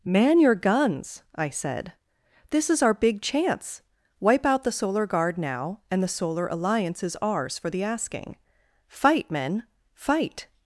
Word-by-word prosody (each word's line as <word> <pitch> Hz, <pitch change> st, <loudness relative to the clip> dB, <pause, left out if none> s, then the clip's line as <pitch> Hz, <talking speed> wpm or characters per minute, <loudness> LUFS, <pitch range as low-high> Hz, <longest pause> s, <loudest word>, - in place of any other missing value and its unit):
Man 220 Hz, -, +5 dB
your 260 Hz, -8 st, +7 dB
guns, 210 Hz, +10 st, 0 dB
I -, -, -2 dB
said! -, -, -6 dB, 0.6 s
This 305 Hz, +1 st, +1 dB
is 325 Hz, -2 st, +3 dB
our 230 Hz, -4 st, +6 dB
big 220 Hz, 0 st, +1 dB
chance! 295 Hz, +10 st, -2 dB, 0.4 s
Wipe 230 Hz, +9 st, +4 dB
out 265 Hz, -1 st, +3 dB
the 245 Hz, -, 0 dB
Solar 215 Hz, -2 st, -1 dB
Guard 175 Hz, -2 st, -1 dB
now 160 Hz, -, -5 dB
and 185 Hz, 0 st, 0 dB
the 185 Hz, -, 0 dB
Solar 175 Hz, -2 st, -3 dB
Alliance 180 Hz, +1 st, -2 dB
is 175 Hz, -3 st, -4 dB
ours 210 Hz, 0 st, -2 dB
for 170 Hz, -, -5 dB
the 185 Hz, +3 st, -4 dB
asking! 230 Hz, +2 st, -5 dB, 0.5 s
Fight, 290 Hz, +3 st, +2 dB
men! 165 Hz, -, -3 dB, 0.3 s
Fight!" 315 Hz, -, -2 dB
210 Hz, 160 wpm, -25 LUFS, 180-265 Hz, 0.6 s, your